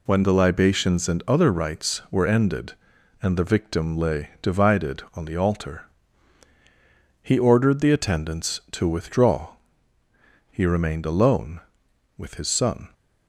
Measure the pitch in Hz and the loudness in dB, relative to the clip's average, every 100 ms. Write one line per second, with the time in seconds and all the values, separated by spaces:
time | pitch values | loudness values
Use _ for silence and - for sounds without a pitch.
0 | - 98 98 95 92 90 95 98 95 87 | 2 2 4 4 4 4 2 2 0 0
1 | - 85 - 143 160 85 78 80 - - | 0 -4 0 2 2 2 -4 -6 -8 -8
2 | - 95 87 110 104 64 58 - _ _ | -4 -2 2 2 0 -2 -10 -18 _ _
3 | _ _ 98 87 85 107 _ 85 80 80 | _ _ -2 0 0 0 _ -4 -2 -2
4 | 80 76 73 _ - 92 104 101 76 67 | -2 -4 -8 _ -4 2 2 2 -2 -8
5 | - - 78 85 98 104 - 76 - _ | -12 -14 -8 -2 -2 -2 -10 -16 -20 _
6 | _ _ _ _ _ _ _ _ _ _ | _ _ _ _ _ _ _ _ _ _
7 | _ _ - 127 120 120 135 139 147 147 | _ _ -2 2 6 6 4 2 2 0
8 | - 82 80 80 - - _ - 87 82 | 0 -4 -4 -8 -8 -10 _ -4 -2 -2
9 | - - 123 71 - - _ _ _ _ | -4 2 2 2 -6 -20 _ _ _ _
10 | _ _ _ _ _ - 90 87 82 80 | _ _ _ _ _ -2 0 2 0 -2
11 | 85 85 127 101 - 85 _ _ _ _ | -2 2 2 2 -4 -14 _ _ _ _
12 | _ - 85 - 78 - 123 - - _ | _ -18 -16 -10 -6 -2 -2 -4 -14 _
13 | _ _ | _ _